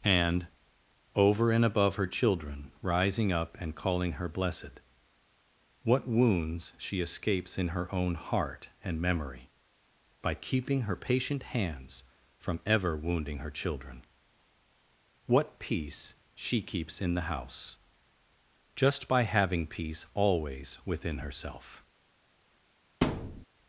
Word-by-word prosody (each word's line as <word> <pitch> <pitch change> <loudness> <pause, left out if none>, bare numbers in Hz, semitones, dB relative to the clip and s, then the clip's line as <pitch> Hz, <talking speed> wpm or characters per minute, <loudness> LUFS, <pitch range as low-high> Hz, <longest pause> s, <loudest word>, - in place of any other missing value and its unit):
And, 90 -3 +5 0.7
over 105 +3 +6
and 115 +1 +6
above 100 -3 +4
her 95 -2 +1
children 75 - 0
rising 95 +3 +3
up 85 -1 -1
and 80 -3 -5
calling 90 -1 0
her 90 -1 -4
blessed, 90 +1 -3 1.0
what 125 +3 +4
wounds 90 -9 +3
she 95 - -2
escapes 90 +2 0
in 90 -2 +1
her 90 +2 -4
own 90 -2 +1
heart 80 - -3
and 80 -2 -3
memory 70 -8 -1 0.7
by - - +1
keeping 130 +1 0
her 105 -6 -1
patient 130 +5 0
hands 70 - -4 0.3
from 85 -1 -3
ever 95 -6 +4
wounding 75 -2 -2
her 75 +1 -7
children! 70 -6 -5 1.2
What - - +3
peace 75 -2 -4 0.2
she - - +1
keeps 80 +2 -4
in 90 -2 +1
the 85 -2 -1
house, - - -6 1.0
just 135 0 +4
by 125 -1 +5
having 95 -7 +3
peace 80 -1 -6
always 75 -10 +1
within - - -3
herself! - - -7
90 Hz, 115 wpm, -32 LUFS, 80-105 Hz, 1.2 s, over